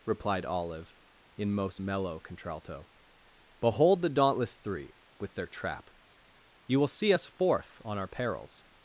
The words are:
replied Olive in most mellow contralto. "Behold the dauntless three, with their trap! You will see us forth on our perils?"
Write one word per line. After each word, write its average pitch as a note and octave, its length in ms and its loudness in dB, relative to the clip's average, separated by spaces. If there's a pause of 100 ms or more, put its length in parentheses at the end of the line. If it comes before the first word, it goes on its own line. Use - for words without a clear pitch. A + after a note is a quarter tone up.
replied G2+ 400 -2
Olive E2+ 500 -4 (400)
in G#2 180 -2
most G2 280 -2
mellow F#2+ 400 -4
contralto. D#2 680 -12 (720)
"Behold D3 420 6
the E3+ 80 0
dauntless C3+ 460 2
three, D#2+ 400 -8 (240)
with G2+ 140 -8
their F2 140 -6
trap! - 420 -8 (760)
You C3 120 2
will C#3+ 80 4
see G#3 260 2
us F3 140 2
forth - 580 0
on G#2 140 -4
our F#2+ 100 -4
perils?" F#2+ 560 -6 (200)